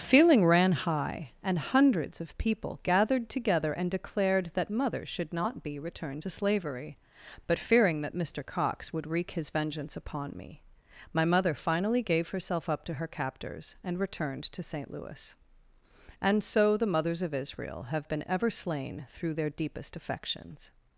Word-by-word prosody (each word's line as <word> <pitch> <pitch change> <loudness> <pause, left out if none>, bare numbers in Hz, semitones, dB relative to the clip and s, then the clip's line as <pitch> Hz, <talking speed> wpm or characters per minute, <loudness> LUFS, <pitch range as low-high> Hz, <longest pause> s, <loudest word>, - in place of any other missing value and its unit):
Feeling 275 - +9
ran 175 +2 +7
high 155 -2 -2
and 185 -2 0
hundreds 265 - +4
of 165 -2 -10
people 220 -2 -2
gathered 220 +6 +3
together 185 - +1
and 180 +4 -2
declared 190 -1 0
that 180 0 0
mother 240 +4 -1
should 170 -5 -5
not 180 +9 -3
be 145 -2 -6
returned 155 -2 -8
to 190 - -6
slavery; 165 - -2 0.5
but 170 - +2
fearing 200 -10 +5
that 145 - -5
Mister 160 -4 -3
Cox - - -2
would 160 -2 -5
wreak 170 +4 -2
his 165 -5 -4
vengeance 155 -1 -3
upon 145 -2 -7
me, - - -15 0.5
my 160 0 +3
mother 180 0 +4
finally 190 - +1
gave 170 -6 +1
herself 175 -3 -3
up 150 - -2
to 165 - -5
her 165 +3 -5
captors, 130 -4 -7
and 180 -1 -4
returned 155 -8 -4
to 180 - -3
Saint 150 -3 -7
Louis. - - -10 0.9
And 200 +2 +4
so 210 0 +5
the 230 +1 +1
mothers 170 0 0
of 160 -5 -3
Israel 135 -1 -6
have 155 0 -3
been 150 -1 -3
ever 205 +6 +1
slain 150 -6 -4
through 165 +3 -5
their 155 -1 -1
deepest 150 +1 -5
affections! - - -6
170 Hz, 165 wpm, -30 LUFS, 155-195 Hz, 0.9 s, Feeling